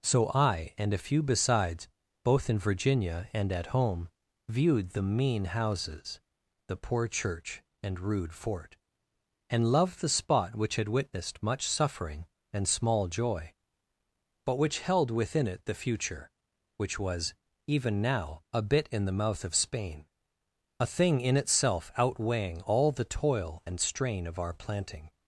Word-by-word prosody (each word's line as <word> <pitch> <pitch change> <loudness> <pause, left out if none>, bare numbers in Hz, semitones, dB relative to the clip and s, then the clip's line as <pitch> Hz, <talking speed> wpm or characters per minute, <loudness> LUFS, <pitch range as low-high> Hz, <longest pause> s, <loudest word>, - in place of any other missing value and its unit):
So 115 -4 +4
I 130 - +3
and 105 0 -1
a - - +2
few 145 - +1
besides, 110 - +2 0.4
both 130 +2 +3
in 110 -3 +2
Virginia 100 -2 +1
and 100 -3 -1
at 85 -2 -3
home, 105 -10 0 0.4
viewed 125 - +3
the 100 +2 -3
mean 110 +1 +1
houses, 95 -5 -3 0.5
the - - -4
poor 115 -1 -2
church 85 -4 -4 0.2
and 95 -3 -5
rude 95 -4 -3
fort, - - -7 0.7
and 115 0 +3
loved 180 +5 +4
the 165 - -1
spot 115 - +3
which 110 0 -1
had 110 -1 0
witnessed 110 -7 -3
much - - 0
suffering 80 -1 -1 0.3
and 100 -2 -2
small 110 -5 +3
joy, 85 -5 -3 0.9
but 130 0 0
which 155 0 +2
held 180 -9 +2
within 115 +5 +1
it 90 - -7
the 110 - -3
future, 115 -5 -4 0.5
which - - -3
was 90 -4 -2 0.3
even 125 -9 +1
now 100 - -1
a 115 -1 +1
bit 145 +8 +3
in 105 -3 -1
the 95 - -1
mouth 105 -1 -1
of 85 -5 -6
Spain, 80 -3 +1 0.8
a - - +3
thing 175 -7 +3
in 130 +2 +3
itself 115 - +3
outweighing 110 -8 0
all 145 +8 +4
the 120 -2 -3
toil 100 - -1
and 90 0 -7
strain 110 -10 0
of 85 +2 -9
our 85 -1 -3
planting. 90 -4 -8
105 Hz, 155 wpm, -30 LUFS, 90-125 Hz, 0.9 s, So